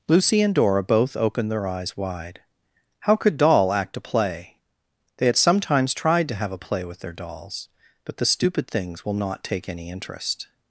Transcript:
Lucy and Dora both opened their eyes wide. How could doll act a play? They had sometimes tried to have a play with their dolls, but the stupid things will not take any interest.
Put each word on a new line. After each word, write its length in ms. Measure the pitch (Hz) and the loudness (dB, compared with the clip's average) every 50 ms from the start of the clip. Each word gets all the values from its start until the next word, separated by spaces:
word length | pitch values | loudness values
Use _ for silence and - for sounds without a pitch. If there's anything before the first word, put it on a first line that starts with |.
| _ | _
Lucy 340 | - 156 190 185 - 220 208 | 4 4 4 4 4 2 2
and 120 | 208 208 190 | 2 2 4
Dora 300 | 160 117 101 98 98 95 | 4 4 4 4 2 2
both 320 | - 110 110 123 131 - | 4 4 4 2 2 0
opened 360 | - 113 110 _ - 110 107 | -2 -2 0 _ -2 -4 -2
their 160 | 110 110 101 | -2 -2 -4
eyes 280 | 95 92 92 92 90 - | -4 -4 -4 -6 -8 -6
wide. 460 | 98 98 95 90 87 82 87 90 - _ _ _ _ _ _ _ _ _ _ _ _ | -6 -6 -6 -6 -8 -10 -12 -14 -18 _ _ _ _ _ _ _ _ _ _ _ _
How 140 | - - 220 | 0 0 0
could 220 | - - 214 156 | 4 2 0 2
doll 360 | 131 143 160 156 110 95 92 98 | 4 4 6 6 6 4 4 2
act 240 | 101 95 - - | 0 -2 -4 -8
a 40 | 107 | -14
play? 560 | - - - 117 104 95 85 82 90 - _ _ _ _ _ _ _ _ _ _ _ _ _ | -10 -2 0 0 2 0 -2 -6 -12 -18 _ _ _ _ _ _ _ _ _ _ _ _ _
They 80 | _ 135 | _ 0
had 120 | 123 117 | 2 2
sometimes 560 | - - 170 185 202 190 - 151 135 131 127 - | 4 4 4 4 2 2 2 2 2 2 0 -4
tried 340 | - - 160 165 170 165 143 | -2 0 0 2 2 0 -2
to 60 | 110 | -2
have 160 | 95 110 95 | -4 -4 -4
a 60 | 95 | -4
play 260 | 92 - - 110 95 90 | -8 -4 -4 -4 -4 -4
with 160 | 87 87 _ | -6 -10 _
their 140 | - 87 85 | -10 -10 -10
dolls, 560 | 87 90 85 82 80 85 98 - - - _ _ _ _ _ _ _ _ | -10 -10 -10 -10 -12 -12 -12 -12 -14 -14 _ _ _ _ _ _ _ _
but 120 | - - | -14 -4
the 80 | - 123 | -2 0
stupid 420 | - - - - 180 - - 135 | 0 2 2 0 0 0 -2 -6
things 380 | - - 107 92 87 85 - - | -2 -4 -4 -4 -4 -8 -8 -6
will 80 | 104 101 | -4 -2
not 300 | 104 101 95 95 - - | -2 -2 -4 -4 -8 -6
take 260 | - 107 92 - - | -6 -6 -6 -4 -8
any 200 | 87 85 82 87 | -10 -8 -8 -10
interest. 580 | 90 92 - - 92 - - - - - - _ _ _ _ _ | -10 -10 -10 -12 -12 -10 -8 -8 -8 -8 -10 _ _ _ _ _